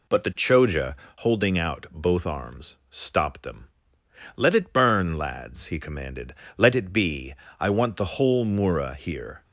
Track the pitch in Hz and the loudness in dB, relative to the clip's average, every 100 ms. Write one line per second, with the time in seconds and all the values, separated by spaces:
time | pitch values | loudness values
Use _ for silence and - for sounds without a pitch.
0 | _ 104 104 - - 127 123 80 65 67 | _ 0 0 -4 4 6 6 2 -4 -8
1 | - - 117 110 101 90 82 69 - 80 | -18 -4 0 2 2 2 0 -4 -12 -2
2 | 87 90 90 71 58 64 - - _ - | 2 2 0 -6 -10 -14 -16 -18 _ -6
3 | - - 73 - 65 55 - _ _ _ | -2 0 -2 -4 -14 -14 -20 _ _ _
4 | _ - - - 131 214 185 131 127 104 | _ -20 -20 0 2 2 2 4 4 4
5 | 87 78 71 64 58 62 - 80 - 71 | 0 -2 -4 -8 -12 -10 -6 -6 -6 -8
6 | 65 65 60 - - - 117 123 92 107 | -8 -10 -12 -16 -18 4 4 4 0 0
7 | 90 71 65 69 - - 98 101 120 95 | 0 -2 -10 -18 -20 -4 0 2 0 -2
8 | 95 - 135 123 113 101 98 80 67 69 | -6 0 2 2 2 2 2 0 -2 -8
9 | - 69 57 - _ | -8 -8 -10 -16 _